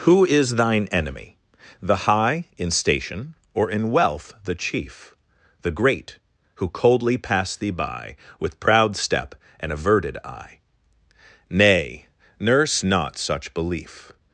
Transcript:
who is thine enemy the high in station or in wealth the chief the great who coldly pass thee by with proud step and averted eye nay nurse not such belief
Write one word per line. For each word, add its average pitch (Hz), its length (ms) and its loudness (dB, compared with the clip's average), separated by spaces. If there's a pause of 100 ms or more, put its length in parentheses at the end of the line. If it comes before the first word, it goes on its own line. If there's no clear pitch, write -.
who 185 200 8
is 139 320 2
thine 113 360 2
enemy 69 440 -6 (460)
the 95 260 0
high 113 380 2 (100)
in 85 160 -4
station 85 640 -4 (200)
or 104 160 0
in 110 220 -2
wealth 76 420 0 (120)
the 90 100 -4
chief - 580 -10 (460)
the 87 120 -4
great 104 480 -2 (360)
who 90 140 -4
coldly 120 480 2
pass 95 400 -4
thee 104 120 -4
by 62 460 -8 (240)
with - 220 -6
proud 110 340 4
step - 400 -4 (240)
and 78 140 -6
averted 78 500 0
eye - 360 -18 (920)
nay 87 560 4 (340)
nurse 131 420 2
not 92 360 0
such - 360 -6
belief - 600 -8 (200)